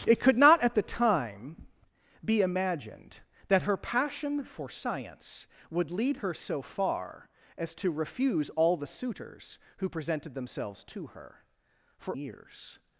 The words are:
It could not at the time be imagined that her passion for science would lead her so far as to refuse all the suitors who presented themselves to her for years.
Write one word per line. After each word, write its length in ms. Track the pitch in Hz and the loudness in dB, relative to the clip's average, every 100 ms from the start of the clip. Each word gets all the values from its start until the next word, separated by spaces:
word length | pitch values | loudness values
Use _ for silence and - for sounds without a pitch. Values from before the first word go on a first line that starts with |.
| - | 6
It 120 | 233 | 6
could 180 | 262 233 | 6 8
not 260 | 285 330 | 8 8
at 120 | 233 | 6
the 60 | 226 | 2
time 840 | - - 240 170 117 101 123 160 - _ _ _ _ _ | -2 2 4 4 0 -6 -12 -12 -18 _ _ _ _ _
be 180 | 156 220 | 0 4
imagined 800 | 185 180 190 165 110 98 - - - _ - | 4 2 0 -2 -6 -14 -18 -20 -20 _ 2
that 140 | 190 | 2
her 140 | 143 196 | 4 -2
passion 640 | - 240 285 - 285 285 | 0 0 0 -2 -2 -2
for 260 | - - 131 | -4 -8 -8
science 760 | - 247 165 101 78 - - - - - | -6 -4 -4 -6 -12 -16 -16 -18 -20 -4
would 220 | 165 151 | -2 -2
lead 260 | 180 254 269 | 0 0 0
her 160 | 196 | -4
so 280 | 151 - 151 | -4 -4 -6
far 680 | - - 190 101 92 - - _ _ - | -4 -2 0 0 -6 -12 -20 _ _ -8
as 180 | 165 | -8
to 160 | - 190 | -2 -2
refuse 580 | 151 151 - 269 180 143 | 0 -4 0 0 2 0
all 260 | 156 165 175 | 2 2 2
the 100 | 143 | -4
suitors 720 | - 247 - 110 - - - - _ | -6 -6 -6 -10 -14 -18 -20 -20 _
who 120 | 190 | -4
presented 440 | 165 147 156 143 | -4 -2 -4 -4
themselves 500 | 131 127 - 110 101 | -8 -6 -6 -6 -8
to 220 | - 208 139 | -12 -10 -10
her 380 | 85 71 - _ _ _ _ _ _ | -12 -16 -18 _ _ _ _ _ _
for 200 | - | -8
years. 680 | 135 143 98 - - - - _ | -6 -8 -10 -18 -18 -18 -20 _